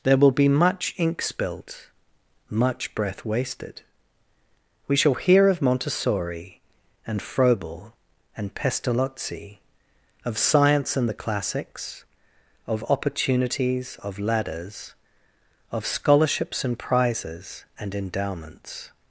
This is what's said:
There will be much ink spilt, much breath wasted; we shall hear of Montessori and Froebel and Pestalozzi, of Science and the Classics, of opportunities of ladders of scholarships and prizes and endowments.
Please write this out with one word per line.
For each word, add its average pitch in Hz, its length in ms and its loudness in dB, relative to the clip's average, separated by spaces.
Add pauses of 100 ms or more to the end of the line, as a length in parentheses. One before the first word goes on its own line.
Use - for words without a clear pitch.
There 135 140 6
will 139 140 8
be 139 160 4
much 165 500 2
ink 165 240 -2
spilt, - 680 -6 (640)
much 123 460 -2
breath 101 280 -4
wasted; - 600 -6 (1040)
we 143 80 2
shall 139 200 4
hear 196 320 6
of 185 140 2
Montessori 98 1000 -2 (440)
and 107 160 -4
Froebel 101 720 0 (420)
and 104 200 -6
Pestalozzi, 120 1040 -4 (680)
of 113 120 -4
Science 143 600 4
and 123 100 2
the 110 60 -2
Classics, - 880 -6 (640)
of 110 220 -2
opportunities 127 1120 0
of 98 180 -6
ladders 101 760 -4 (800)
of 113 140 -4
scholarships - 800 0
and 120 120 -2
prizes 113 880 -2 (140)
and 101 160 -6
endowments. 95 960 -6 (200)